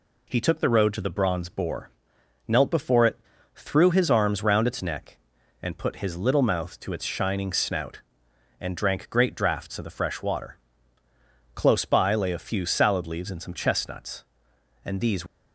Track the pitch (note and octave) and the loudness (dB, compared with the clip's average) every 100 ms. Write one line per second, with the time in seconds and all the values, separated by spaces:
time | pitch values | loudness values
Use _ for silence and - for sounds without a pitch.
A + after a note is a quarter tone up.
0 | _ _ _ A#2+ - D#3+ C#3+ A2+ G#2+ G#2 | _ _ _ 0 0 0 2 4 4 2
1 | F#2+ F2+ F#2+ F2+ F2 - E2+ B1 - _ | -4 0 0 0 -4 -4 -4 -4 -10 _
2 | _ _ _ _ - A2+ C#3+ D#3 - A#2+ | _ _ _ _ 0 2 4 0 2 4
3 | A#2 - _ _ _ - - D3 F3+ F3 | 4 2 _ _ _ -20 0 4 4 4
4 | E3 A#2 G#2 G2+ G#2+ G#2 A2+ - F2+ C#2+ | 4 2 2 0 2 4 2 -2 -6 -6
5 | - - _ _ _ _ F2+ E2 A#2+ - | -10 -20 _ _ _ _ -8 -4 -6 -4
6 | G2 E2+ G#2+ C#3+ A#2+ F2 E2 - - E2+ | -6 -2 0 2 2 0 -4 -10 -8 -6
7 | - - F#2+ G2 G2 - - E2 C#2+ - | -6 -2 -2 0 -2 -4 -4 -4 -6 -14
8 | _ _ _ _ _ _ F#2 F2 G2 F#2+ | _ _ _ _ _ _ -6 -2 0 0
9 | - A#2+ B2 - F#2+ D2+ - - E2 - | -2 0 0 0 -2 -2 -8 -10 -10 -4
10 | E2 - G2 F2+ - - _ _ _ _ | -4 -2 -4 -4 -6 -18 _ _ _ _
11 | _ _ _ _ _ - C#3+ A2 - A#2 | _ _ _ _ _ 0 2 2 2 2
12 | F#2+ G#2+ F#2+ E2+ - G2 F2 - A#2+ F#2+ | 4 2 0 -4 -4 -4 -2 2 2 2
13 | D#2+ E2+ F#2 F2 - F2 - - - - | -2 -6 -6 -8 -8 -4 -2 -2 -6 -12
14 | - - _ _ _ _ _ _ - F#2+ | -12 -16 _ _ _ _ _ _ -8 -2
15 | A#2 F#2+ - _ _ | -2 -2 -6 _ _